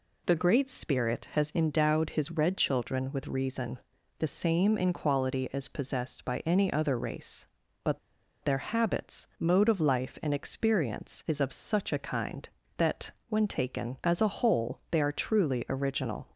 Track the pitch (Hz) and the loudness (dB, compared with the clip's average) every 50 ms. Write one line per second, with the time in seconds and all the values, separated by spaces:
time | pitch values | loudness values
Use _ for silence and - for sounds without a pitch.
0 | _ _ _ _ _ - 175 165 - 175 202 277 269 - - - - - 139 127 | _ _ _ _ _ 0 0 4 4 4 4 4 2 0 -4 -6 -2 -2 0 0
1 | 120 113 120 - - - - 151 151 - - 170 160 156 143 160 151 151 151 156 | 2 0 0 -2 -4 -2 0 0 0 2 2 0 0 2 2 2 2 4 2 2
2 | 160 156 - 151 147 - 156 156 151 175 190 - - - 139 123 120 - 135 131 | 0 0 0 -2 -2 0 0 0 0 0 0 -2 -2 0 0 -2 0 -2 -2 -2
3 | 131 135 139 135 - 143 135 135 135 131 - - 123 - 123 - _ _ _ _ | -2 -2 -4 -6 -4 -4 -4 -2 -2 -2 -2 -4 -4 -4 -6 -10 _ _ _ _
4 | _ _ _ _ 160 151 - - - 165 165 170 185 208 220 - 180 180 170 - | _ _ _ _ -4 -2 -2 -2 0 0 2 2 2 2 2 2 2 0 0 0
5 | - 151 139 135 131 131 127 131 131 - - 139 139 - _ - 131 - - 123 | 0 0 2 2 2 0 0 -2 -4 -2 -4 -4 -4 -4 _ -6 -4 -2 -2 -2
6 | 127 - - - - - 123 - - 160 175 190 202 185 - 151 156 147 131 120 | -2 -4 -10 -10 -6 -4 -4 -2 0 2 2 2 2 2 0 0 0 0 -2 -2
7 | 123 117 120 - - - - - - _ _ _ _ _ _ _ _ - 147 - | -2 -6 -6 -8 -8 -10 -10 -10 -12 _ _ _ _ _ _ _ _ -4 -4 -4
8 | _ _ _ _ _ _ _ _ _ 139 139 131 - - - 226 233 185 - - | _ _ _ _ _ _ _ _ _ 0 0 0 -2 -2 0 0 2 2 0 -2
9 | - - - - - _ _ _ 165 165 180 190 208 220 214 185 156 147 131 123 | -2 -6 -14 -14 -14 _ _ _ 0 2 4 4 4 4 2 2 4 2 4 2
10 | 127 131 - - - 151 143 143 - - - - - 220 226 196 147 113 104 - | 0 -4 -8 -4 -2 0 0 0 -2 -4 -2 0 2 2 2 2 0 0 -2 -6
11 | - - - - - - 151 - 139 135 - - - - - 208 - - 151 139 | -6 -6 -6 -4 -2 -2 0 0 0 0 0 -4 -2 0 0 0 0 -2 -4 -4
12 | - - - 120 107 - - 139 - - _ _ _ _ _ - - 156 - _ | -4 -4 -4 -4 -4 -4 -6 -10 -12 -14 _ _ _ _ _ 0 0 0 0 _
13 | - - - _ _ _ 214 214 214 202 - - 131 127 - 117 110 117 131 - | -8 -10 -10 _ _ _ 0 0 0 2 0 -2 -2 -2 -2 -4 -4 -4 -6 -2
14 | - 170 175 - - 202 - - - 233 170 117 113 - - - _ _ - 160 | 0 0 2 2 2 0 2 2 2 4 4 4 2 -2 -6 -10 _ _ 0 2
15 | 147 143 - - - - 220 214 180 139 131 123 - - 135 135 139 139 131 - | 2 2 0 -4 -2 2 2 4 4 4 2 0 0 -2 -2 0 0 -2 0 -2
16 | 135 117 110 - 123 - - | -2 -2 -4 -6 -8 -12 -18